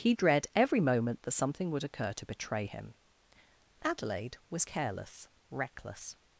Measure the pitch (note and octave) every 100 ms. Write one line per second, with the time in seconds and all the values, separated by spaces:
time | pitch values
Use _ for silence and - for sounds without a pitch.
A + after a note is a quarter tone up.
0 | A#3 A#3 F3 D3 - G3+ C4 C4+ C#3+ B2
1 | A#2 A2+ - - C3+ C#3+ F#3 D3 D3 -
2 | G#2+ G2 - A2 - G#2+ G#2 G#2+ G#2 -
3 | _ _ _ - _ _ _ _ D#4 E4+
4 | A2+ F#2+ A#2 - _ E3+ - F3+ B2+ F#2+
5 | G2 - - _ _ C3 B2+ - G#2+ G2
6 | - - _